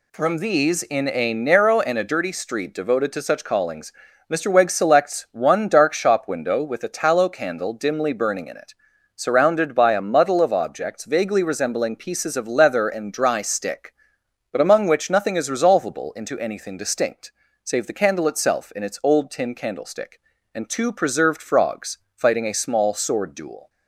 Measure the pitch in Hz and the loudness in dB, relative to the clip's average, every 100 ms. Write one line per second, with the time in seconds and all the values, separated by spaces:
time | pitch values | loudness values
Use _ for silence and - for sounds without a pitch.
0 | _ - 165 165 220 160 147 170 - 139 | _ -4 -2 -2 -2 0 0 -2 -4 -4
1 | 139 123 120 113 123 185 214 226 123 117 | -2 0 -2 -2 4 4 6 2 0 -2
2 | 101 156 127 - - 117 90 - 92 127 | -2 -2 -2 -8 -6 -6 -4 -6 0 0
3 | 139 151 135 147 - 107 87 80 - _ | 0 -4 -4 -4 0 -2 -2 -6 -14 _
4 | - _ _ 160 208 185 185 - 170 147 | -20 _ _ -6 4 4 4 0 4 4
5 | - - - 113 131 190 214 156 151 - | 4 -14 -12 0 2 2 4 6 6 2
6 | 139 113 - 85 80 110 151 120 113 - | 2 2 0 -6 -2 -2 -2 -6 -8 -2
7 | 156 170 185 - 101 85 92 117 143 156 | 0 2 0 -4 -10 -6 -8 -4 -4 -2
8 | 151 113 113 95 78 57 - - _ _ | -4 -2 -2 -4 -10 -16 -20 -20 _ _
9 | _ - - 123 151 160 156 123 117 104 | _ -8 2 4 4 2 0 4 4 2
10 | 98 131 175 175 156 98 101 - 98 - | 2 2 4 2 2 0 -2 -6 -10 -10
11 | - 156 196 202 165 135 127 117 117 113 | -4 -2 0 0 0 -2 -2 -2 -4 -4
12 | - 170 160 139 110 127 156 123 107 110 | -8 -6 -6 -6 -4 4 4 4 -2 -4
13 | 104 101 127 117 98 - 92 - - _ | -10 -2 0 0 -4 -6 -6 -8 -14 _
14 | _ _ _ _ _ 131 165 214 196 151 | _ _ _ _ _ 0 4 4 4 0
15 | - 185 202 180 139 127 170 190 107 67 | 2 0 0 -2 -4 2 4 4 2 -10
16 | 67 110 107 139 113 104 - 92 104 - | -10 -10 -10 -8 -8 -10 -12 -10 -8 -4
17 | 117 - - _ _ _ - 127 107 - | -4 -6 -20 _ _ _ -4 -4 -4 0
18 | 202 190 156 151 135 78 - 101 101 - | 0 2 -2 0 -2 -2 -6 -10 -10 -4
19 | 139 151 139 - 123 120 120 85 - - | 2 2 0 -8 -8 -6 -8 -8 -12 -12
20 | - _ _ _ _ 113 110 - 233 226 | -14 _ _ _ _ -12 -8 -4 -4 -2
21 | 151 131 160 151 - 135 80 50 - - | -2 2 0 0 0 2 2 -2 -12 -14
22 | _ _ 123 113 113 104 - 113 104 104 | _ _ 2 2 -2 -6 -2 0 0 -2
23 | - 117 90 71 73 - - _ | -4 -2 -4 -10 -16 -16 -20 _